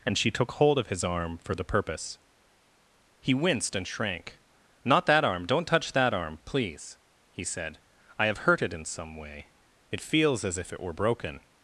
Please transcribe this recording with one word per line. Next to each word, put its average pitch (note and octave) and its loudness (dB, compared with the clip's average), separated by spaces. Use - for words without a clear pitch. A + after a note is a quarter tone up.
And G2+ 0
she - 2
took - -2
hold D3 4
of B2 -2
his F#2+ -4
arm E2+ -2
for - -4
the E2 -6
purpose. - -2
He C3+ 2
winced C#3 0
and F#2+ -2
shrank. - -6
"Not E3 4
that D3+ 6
arm F#2 0
don't D#3 2
touch - 2
that B2+ 4
arm, D#2+ -4
please," G2 -4
he - -10
said. E2 -6
"I A2 2
have G#2+ 2
hurt F3 4
it F#2 -2
in D#2+ -10
some D#2+ -10
way. D2 -14
It - -6
feels D3+ 2
as F2+ -2
if F#2 -8
it - -10
were F2 -6
broken." F#2 -2